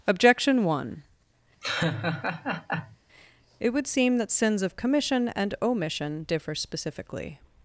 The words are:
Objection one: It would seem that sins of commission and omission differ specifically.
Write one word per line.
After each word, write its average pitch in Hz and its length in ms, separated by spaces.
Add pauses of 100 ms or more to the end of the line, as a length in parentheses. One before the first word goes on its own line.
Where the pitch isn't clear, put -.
Objection 240 560
one: 147 400 (2500)
It 240 80
would 269 180
seem 247 300
that 220 120
sins 214 320
of 185 140
commission 262 540
and 196 320
omission 156 640
differ 156 300
specifically. - 880 (240)